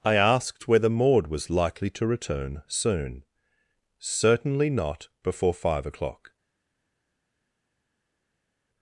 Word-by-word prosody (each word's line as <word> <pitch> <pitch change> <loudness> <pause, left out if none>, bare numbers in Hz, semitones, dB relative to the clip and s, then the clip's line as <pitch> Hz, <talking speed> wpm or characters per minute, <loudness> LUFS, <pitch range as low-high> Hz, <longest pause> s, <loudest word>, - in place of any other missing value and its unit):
'I 110 -1 +4
asked 115 +5 +3
whether 115 -1 +5
Maud 120 - +4
was 75 -1 -6
likely 85 +3 -1
to 115 - -3
return 75 - -4
soon? 65 -1 -2 0.8
'"Certainly 140 +6 +2
not 80 - -4
before 90 -1 0
five 80 -4 -2
o'clock." - - -9
100 Hz, 95 wpm, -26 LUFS, 75-115 Hz, 0.8 s, whether